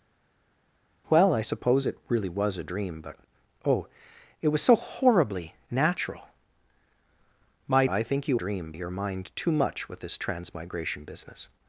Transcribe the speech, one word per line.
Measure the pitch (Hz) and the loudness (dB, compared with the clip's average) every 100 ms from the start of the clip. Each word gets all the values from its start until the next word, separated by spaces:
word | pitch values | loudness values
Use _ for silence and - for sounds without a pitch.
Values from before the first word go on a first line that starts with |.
| _ _ _ _ _ _ _ _ _ _ - | _ _ _ _ _ _ _ _ _ _ 2
Well, | 156 190 | 4 6
I | 123 | 4
suppose | 107 113 123 135 131 | 0 0 2 2 2
it | - - | -6 -2
really | 120 98 | 0 0
was | 90 104 92 | 0 0 -2
a | |
dream, | 76 92 98 80 | -6 -4 -4 -6
but, | 78 - _ _ _ _ | -10 -14 _ _ _ _
oh! | 143 113 - - - - - _ | 0 0 -2 -18 -20 -20 -20 _
it | 156 | 0
was | 151 | 4
so | - 233 | 6 6
horribly | - - 262 214 120 95 85 - _ | 4 2 4 4 2 -2 -8 -16 _
natural."" | 123 156 180 - - - _ _ _ _ _ _ _ _ _ _ _ _ _ - | 0 0 0 -6 -8 -16 _ _ _ _ _ _ _ _ _ _ _ _ _ 0
My | 135 135 | 2 2
I | 98 | 0
think | 113 139 139 | -2 -2 0
you | |
dream | 123 92 98 80 | 0 0 -4 -6
your | 82 90 | -8 -6
mind | 92 101 95 92 - | -4 -4 -4 -8 -4
too | - | 0
much | 151 113 - - | 2 0 -2 -10
with | 92 | -10
this | 87 - | -8 -4
transmigration | - 87 87 82 87 85 80 76 | -4 -6 -8 -10 -8 -6 -6 -8
business. | 76 82 - - - _ | -10 -12 -12 -12 -14 _